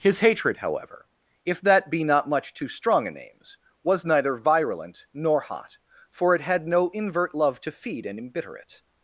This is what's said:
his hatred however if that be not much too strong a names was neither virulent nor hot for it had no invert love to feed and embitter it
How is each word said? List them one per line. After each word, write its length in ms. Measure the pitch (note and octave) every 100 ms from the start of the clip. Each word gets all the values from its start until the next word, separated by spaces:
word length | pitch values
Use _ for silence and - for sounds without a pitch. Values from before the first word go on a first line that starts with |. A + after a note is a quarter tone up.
his 200 | G3 G3
hatred 360 | A3+ A3 B2 -
however 500 | F#2 D2 - - _ _ _ _
if 160 | F3 F3
that 300 | G3 F#3+ F#3+
be 160 | E3 D#3
not 240 | D3 C#3
much 240 | C#3+ -
too 160 | - C#3
strong 360 | - A#3 F#3 G2+
a 60 |
names 460 | C#2+ A1 _ - - _ _
was 220 | E3 F#3 E3+
neither 320 | D3+ C3+ B2
virulent 680 | C3 D#3+ C#3 F2 E2 - _
nor 280 | C#3 D#3+ D3+
hot 360 | - D#2 - - _ _ _
for 240 | - F3
it 60 | E3+
had 260 | C#3+ F3+ D#3+
no 220 | F3 F3+
invert 420 | G3+ G#3+ E3+ F3 D3+
love 240 | D3+ B2
to 100 | -
feed 360 | - B3 C#3+ G2+
and 120 | G2+
embitter 380 | B2 E3 G2 -
it 260 | - - _ _